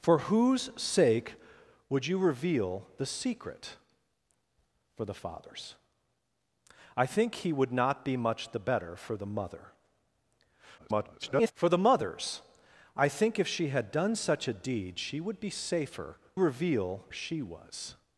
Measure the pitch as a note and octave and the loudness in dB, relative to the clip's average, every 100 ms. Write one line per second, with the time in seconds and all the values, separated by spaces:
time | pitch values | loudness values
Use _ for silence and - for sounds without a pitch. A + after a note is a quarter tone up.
0 | - D#3+ - A3 B3 B3+ - - - - | 6 4 6 4 4 2 -2 -8 0 6
1 | C#3 A2+ - - - - - _ _ C3+ | 6 4 0 -16 -20 -20 -20 _ _ -2
2 | C3 F#3+ F#3 B2 F3 C#3+ F#2 F#2 - - | 0 2 2 2 0 0 0 -4 -10 -8
3 | - - B3+ A3+ - - - - _ _ | -6 -4 -4 -4 -10 -12 -16 -18 _ _
4 | _ _ _ _ _ _ _ _ _ - | _ _ _ _ _ _ _ _ _ -8
5 | G#2 G2+ F#2 D#2+ - - - - _ _ | -8 -8 -10 -12 -14 -16 -16 -18 _ _
6 | _ _ _ _ _ _ _ - - - | _ _ _ _ _ _ _ -20 -8 0
7 | C3 G#3 A3+ - F3+ C#3+ B2+ B2 B2+ C#3 | 2 2 0 0 -2 2 2 4 2 0
8 | C#3 B2+ A2+ A2+ - A#2 G2 A#2+ F2 F2 | -2 0 0 -2 -6 -6 0 -2 -2 -12
9 | - G#2 G2+ G#2 F#2+ - - _ _ _ | -8 -6 -4 -4 -6 -10 -18 _ _ _
10 | _ _ _ _ _ _ - - - G#2+ | _ _ _ _ _ _ -20 -20 -2 -2
11 | - - - - A3+ - F3 F3 G#3 C4+ | -2 -12 -2 2 2 4 4 6 6 4
12 | G2 E2+ - - - _ _ - - - | 2 -6 -8 -10 -16 _ _ -20 -12 2
13 | C#3+ - A3 A3 F3 - D#3 C3+ G#2+ D3+ | 2 4 0 2 -2 0 0 0 0 0
14 | G3 A3 - D3+ - G2+ B2+ A#2+ F#2 F2 | 0 0 0 0 -2 -4 -4 -4 -4 -8
15 | - D3 F3+ G3+ G3+ - - E3+ C#3 - | -8 -6 -6 -6 -8 -8 -4 -2 -2 -8
16 | D2 - _ - E3+ B2 E3+ B2 F2+ G2 | -12 -14 _ 2 2 2 2 2 0 -4
17 | - - - D#3+ G2+ E2+ - - - - | -10 -12 -6 -6 -6 -10 -16 -14 -14 -16
18 | _ | _